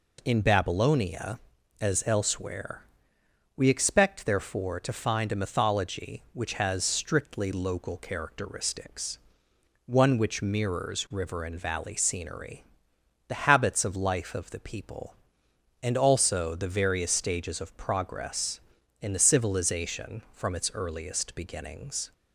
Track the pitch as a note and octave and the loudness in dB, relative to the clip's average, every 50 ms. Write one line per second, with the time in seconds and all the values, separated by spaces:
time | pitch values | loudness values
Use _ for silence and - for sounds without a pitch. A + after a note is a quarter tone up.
0 | _ _ _ - _ C3+ A#2+ A2+ G2 A2 G#2 F#2+ F2+ - F2 F#2 A#2 C#3 D#3 C3+ | _ _ _ -6 _ 2 2 4 6 8 8 8 6 4 2 4 4 6 6 4
1 | G2+ E2+ - - - F#2 A2 - - - _ _ _ _ _ - A2 G2+ F#2+ - | 2 0 -4 -8 -8 -8 -8 -8 -12 -20 _ _ _ _ _ -2 0 0 0 0
2 | - - A2+ G#2 G#2 - - - - G2+ - G2 - - - - - - _ _ | 2 2 2 2 2 0 -2 -4 -6 -10 -10 -10 -8 -10 -12 -14 -16 -20 _ _
3 | _ _ _ _ _ _ _ _ _ _ _ - C3+ C3 B2 - - - - G3+ | _ _ _ _ _ _ _ _ _ _ _ 4 4 4 4 4 0 4 6 6
4 | G3 F#3+ - - - - G#2 F#2+ - - - G#2+ F#2 F#2 F2 F2+ - - A#2 - | 6 6 2 -6 -2 0 0 0 -2 -4 -6 -4 -4 -4 -6 -6 -6 -8 -8 -4
5 | - B2 A2+ A2 A2 G#2 G#2 G2 F#2+ - - B2+ A2+ G#2+ G#2 G#2 F#2 F#2+ - - | -2 0 0 0 0 -2 -2 -2 -4 -2 0 2 2 4 2 0 0 -2 -6 -10
6 | - - G#2 - - - _ B2 A#2 - - - G#2 F#2+ F#2+ F#2 - - - - | -10 -10 -12 -14 -16 -14 _ -8 -6 -6 -2 -2 0 0 0 0 -2 -2 -2 -2
7 | - - D#3+ D3 - _ - - G2+ F#2+ F#2+ F#2 F#2 F#2 F#2 F2+ - F#2+ F2 - | -2 2 0 0 0 _ -6 -4 -4 -2 -2 -2 -2 -2 -2 -4 -4 -8 -8 -8
8 | - - G2 E2+ D#2+ D#2 _ - - - - - - - - - - - - - | -8 -8 -6 -6 -6 -8 _ -10 -10 -10 -8 -4 -4 -4 -4 -6 -12 -14 -10 -8
9 | - - - - _ - _ _ _ _ _ _ _ _ _ _ _ - A#2+ B2+ | -8 -8 -8 -10 _ -20 _ _ _ _ _ _ _ _ _ _ _ 2 6 6
10 | C3 C#3 C3 A2 A2 G2+ - - G#2+ G2+ G2+ G#2+ G#2+ G2 F2+ E2 E2+ - G2 - | 6 6 6 4 2 0 0 -2 0 0 2 2 0 0 -2 -4 -4 -4 -6 -6
11 | - - G#2 G2 F#2 - F#2 E2+ E2 E2 E2+ F2 - E2+ D#2+ D#2+ D#2 - - - | -6 -4 -4 -6 -4 -4 -4 -6 -6 -6 -8 -6 -4 -4 -4 -4 -4 -6 -4 -2
12 | - - - F#2 E2 - - - - - - - - _ _ _ _ _ _ _ | -2 -2 -2 -4 -8 -8 -10 -10 -12 -12 -14 -16 -18 _ _ _ _ _ _ _
13 | _ _ _ _ _ _ B2 - - D3+ C#3+ C3+ B2 G2 - - - G#2 F#2 F#2+ | _ _ _ _ _ _ -10 0 6 6 6 8 6 2 2 0 -2 0 -2 0
14 | F#2+ F#2+ F#2 F2+ - - - G2+ G2 - - - _ - - G2 - - - - | 0 0 0 -2 -4 -6 -8 -8 -8 -8 -12 -12 _ -10 -12 -12 -12 -12 -12 -12
15 | - - - _ _ _ _ _ _ _ _ _ _ _ _ _ - B2 B2 B2+ | -12 -14 -16 _ _ _ _ _ _ _ _ _ _ _ _ _ -2 0 2 4
16 | C3+ C#3 C3+ B2+ - - G2+ F2+ E2+ D#2+ E2 E2+ G2 F2+ F#2 G#2 G2 F#2+ F#2 F#2 | 6 6 6 6 4 2 2 0 -2 -2 -2 -4 -4 -2 0 2 2 2 2 0
17 | F2 - - - - G2+ F2+ F2 E2+ E2+ E2 - - - - - - - G2+ F#2+ | 0 0 -2 -2 0 -2 -2 -2 -4 -6 -6 -8 -8 -10 -12 -10 -4 -2 -2 -2
18 | F2+ - - G1+ B1 - - - - - - - _ _ _ _ _ _ _ _ | -2 -4 -6 -10 -8 -6 -6 -4 -4 -4 -6 -10 _ _ _ _ _ _ _ _
19 | - G#2 F#2+ F#2 - - D#3 C3 A#2 G#2 F#2+ F#2 F2 - F#2 E2+ E2+ - - - | -6 -4 2 4 6 6 6 6 4 2 0 0 0 0 -2 -2 -4 -6 -8 -10
20 | - - G2+ A2+ - - _ - - G2+ F#2 E2 - - - A2 F#2+ E2+ D#2+ E2 | -10 -12 -12 -14 -14 -16 _ -6 -4 -4 -4 -2 -4 -4 -4 -4 -6 -6 -6 -8
21 | D#2+ - - - - - - - E2+ - - E2 D2 D2+ D2+ - - C#3 - - | -10 -6 -6 -6 -6 -6 -8 -10 -10 -8 -10 -10 -10 -10 -12 -12 -12 -8 -6 -6
22 | - - _ _ _ _ | -8 -8 _ _ _ _